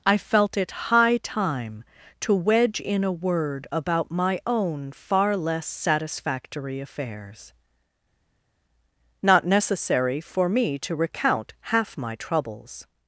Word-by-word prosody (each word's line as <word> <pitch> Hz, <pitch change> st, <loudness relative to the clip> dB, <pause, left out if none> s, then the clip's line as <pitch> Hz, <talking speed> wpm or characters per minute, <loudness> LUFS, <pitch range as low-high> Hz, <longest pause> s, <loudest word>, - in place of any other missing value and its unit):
I 200 Hz, +1 st, +6 dB
felt 205 Hz, 0 st, +2 dB
it 190 Hz, -2 st, -3 dB
high 235 Hz, 0 st, +6 dB
time 130 Hz, -, -4 dB, 0.4 s
to 210 Hz, -, +2 dB
wedge 215 Hz, +4 st, +3 dB
in 200 Hz, -1 st, -1 dB
a 190 Hz, -, 0 dB
word 165 Hz, -6 st, -3 dB
about 165 Hz, +1 st, -2 dB
my 180 Hz, +1 st, 0 dB
own 165 Hz, -, -2 dB
far 200 Hz, +4 st, +1 dB
less 165 Hz, -2 st, -3 dB
satisfactory 145 Hz, -3 st, -3 dB
affairs. 105 Hz, -, -10 dB, 1.7 s
not -, -, +7 dB
necessary 175 Hz, -9 st, +1 dB
for 180 Hz, +2 st, -1 dB
me 210 Hz, -, +1 dB
to 165 Hz, -, -4 dB
recount 160 Hz, -8 st, 0 dB, 0.2 s
half 225 Hz, -5 st, +1 dB
my 115 Hz, -5 st, -6 dB
troubles. 115 Hz, -4 st, -5 dB
165 Hz, 120 wpm, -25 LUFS, 140-200 Hz, 1.7 s, not